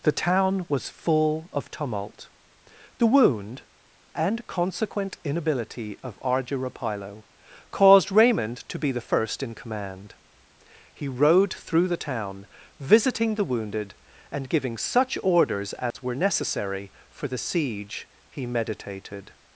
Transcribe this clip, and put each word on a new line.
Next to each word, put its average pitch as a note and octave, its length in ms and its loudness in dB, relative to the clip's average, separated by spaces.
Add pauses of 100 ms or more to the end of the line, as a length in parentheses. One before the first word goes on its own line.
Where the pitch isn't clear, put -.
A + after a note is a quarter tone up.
The D#3 80 4
town F#3+ 560 0
was C3+ 220 -2
full D#3 640 0
of - 160 -4
tumult. A2 600 -6 (680)
The A#3+ 80 2
wound, C3+ 560 4 (540)
and G3 320 -2
consequent F#3 760 -4
inability C#3 760 -4
of A2 200 -10
Argyropylo, B2 1000 -4 (460)
caused G3 420 8
Raymond F#3 580 2
to D3+ 100 -6
be C#3 120 0
the A#2+ 100 -4
first A2+ 420 -2
in A#2 100 -6
command. G2+ 640 -8 (760)
He - 160 -8
rode D3+ 460 4
through E3+ 340 0
the F3 100 -2
town, G2+ 500 -6 (320)
visiting A3 560 4
the G3 100 -2
wounded, G#2+ 480 -4 (380)
and C3+ 180 -6
giving C3 260 0
such - 460 0
orders A2 520 2
as B2 300 -6
were B2+ 120 -2
necessary G#2 760 -4 (200)
for - 160 -8
the B2+ 120 -4
siege A2 680 -6 (200)
he C3 200 -6
meditated. G#2 840 -6 (220)